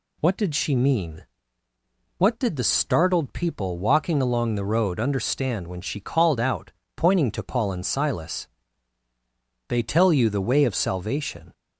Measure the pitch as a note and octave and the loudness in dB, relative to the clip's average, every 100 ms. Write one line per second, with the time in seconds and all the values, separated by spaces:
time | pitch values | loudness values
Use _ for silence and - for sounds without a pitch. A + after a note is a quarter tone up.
0 | _ _ E3 F#3+ F#3+ D3 - B2+ C3+ B2 | _ _ 0 2 -2 -2 0 2 2 2
1 | E2 D#2+ - _ _ _ _ _ _ _ | -2 -10 -18 _ _ _ _ _ _ _
2 | _ _ G3 - B3 C#3+ A#2 - - C3 | _ _ 2 2 -2 0 -2 -2 0 2
3 | F3+ F3+ D3 - F3 - F#2+ F2 G2+ D3+ | 4 2 -2 -2 -4 -2 -4 -2 2 2
4 | D#3 D3+ B2+ A#2+ A#2 G#2 G2 A2+ G#2 F#2+ | 2 0 2 0 0 -2 0 0 0 -2
5 | B2+ C3+ - - C3 A2 F2 F2+ - G#2+ | -2 -2 -4 -4 -4 -4 -6 -8 -8 -10
6 | - - E3 A#2 B2+ F#2+ - _ _ - | -4 0 2 2 0 -2 -8 _ _ 0
7 | E3+ G3 B2+ - - B2 G#2 F#2 F2+ - | 2 4 2 -2 -2 0 0 -2 -4 -2
8 | D3 F#2 D#2+ - - _ _ _ _ _ | -2 -4 -6 -10 -12 _ _ _ _ _
9 | _ _ _ _ _ _ _ B2 A2+ E3 | _ _ _ _ _ _ _ -2 2 4
10 | F#3 D3 A2+ G2+ G2 C#3+ C3 - B2 F#2 | 4 6 4 2 2 2 2 0 -2 -2
11 | F#2 C#3+ - E2 E2 _ _ | -2 -4 -6 -12 -18 _ _